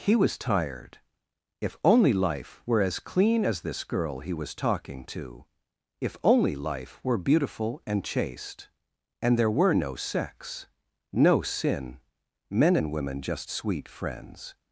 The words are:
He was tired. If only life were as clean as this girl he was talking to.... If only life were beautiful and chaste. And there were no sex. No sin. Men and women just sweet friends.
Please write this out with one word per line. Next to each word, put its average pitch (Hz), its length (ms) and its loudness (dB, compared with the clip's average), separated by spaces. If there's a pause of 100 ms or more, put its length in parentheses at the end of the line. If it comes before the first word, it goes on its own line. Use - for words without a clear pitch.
He 208 120 4
was 190 200 2
tired. 71 600 -2 (640)
If 98 220 -4
only 196 280 6
life 85 540 -2
were 113 160 2
as 92 160 0
clean 220 480 2
as 110 160 0
this - 240 -6
girl 78 360 -4
he 80 120 -6
was 78 220 -4
talking 78 540 -4
to.... 64 360 -10 (560)
If 117 240 -4
only 180 320 4
life 69 480 -6
were 127 140 0
beautiful 127 680 0
and 104 160 0
chaste. - 680 -6 (500)
And 120 180 2
there 113 120 2
were 156 240 2
no 71 220 0
sex. - 720 -8 (440)
No 131 300 4
sin. 69 580 -4 (500)
Men 147 280 4
and 80 160 0
women 69 320 -4
just - 260 -6
sweet 92 380 -4
friends. 57 680 -10 (180)